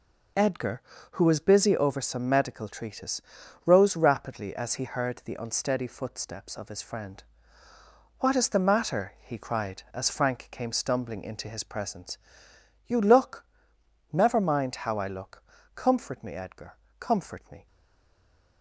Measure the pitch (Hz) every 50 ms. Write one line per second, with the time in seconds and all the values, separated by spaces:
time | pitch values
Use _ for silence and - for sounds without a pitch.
0 | _ _ _ _ _ _ _ 196 208 208 175 - - 104 110 - _ - - -
1 | - _ - - 180 165 160 147 - - 196 202 190 208 185 - 143 143 127 139
2 | - - - 123 123 127 135 139 135 - - - 110 101 - - 120 107 - -
3 | - - - - _ - - - - - - - _ 170 180 190 202 196 - 170
4 | 160 147 139 127 - 139 - - 107 95 - - 120 117 - - 131 - - 131
5 | 123 123 120 - _ - - - 117 113 - - - 147 131 123 127 120 - -
6 | 131 123 _ - - - 101 95 - - - - 107 - 104 - - - - 113
7 | 104 95 98 - - _ _ _ _ _ _ - - - - - - - _ _
8 | _ _ _ _ - 262 269 269 233 - - 196 185 190 202 226 220 - - 107
9 | 92 92 - _ _ - 123 104 - - 117 110 104 95 95 - - _ - 123
10 | 127 - - - 147 131 127 - - _ - - 123 117 - - - - 127 127
11 | 123 117 113 95 - 101 110 - - 110 110 107 - _ - 110 101 - - 87
12 | 87 - - _ _ _ - - - - - - _ _ _ _ _ _ 233 240
13 | 202 202 233 262 247 - - - _ _ _ _ _ _ _ _ _ _ _ _
14 | _ _ - 156 202 233 - 226 190 170 147 143 135 127 - - - 117 110 104
15 | 98 98 95 92 95 _ - - _ _ - - _ _ _ - - 254 254 247
16 | - - 135 _ - 101 73 90 92 92 - - - - - _ _ _ _ _
17 | - - 233 190 - - - - _ _ - - _ _ _ _ _ _ _ _
18 | _ _ _ _ _ _ _ _ _ _ _ _